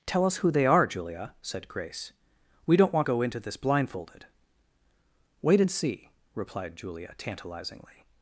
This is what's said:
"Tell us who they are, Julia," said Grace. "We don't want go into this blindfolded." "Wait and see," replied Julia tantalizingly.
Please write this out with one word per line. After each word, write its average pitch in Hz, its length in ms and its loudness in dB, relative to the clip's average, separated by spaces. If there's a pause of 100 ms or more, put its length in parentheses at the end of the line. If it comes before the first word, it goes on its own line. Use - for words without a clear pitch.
"Tell 185 200 2
us 185 120 0
who 175 140 2
they 147 140 4
are, 143 220 6
Julia," 85 540 -8
said - 260 -10
Grace. - 440 -10 (540)
"We 165 120 6
don't 190 160 6
want 151 140 2
go 123 200 0
into 120 180 -2
this 104 180 -10
blindfolded." 131 680 -2 (1160)
"Wait 190 200 6
and 190 120 4
see," - 400 -4 (240)
replied 90 420 -8
Julia 87 400 -10
tantalizingly. - 880 -12 (160)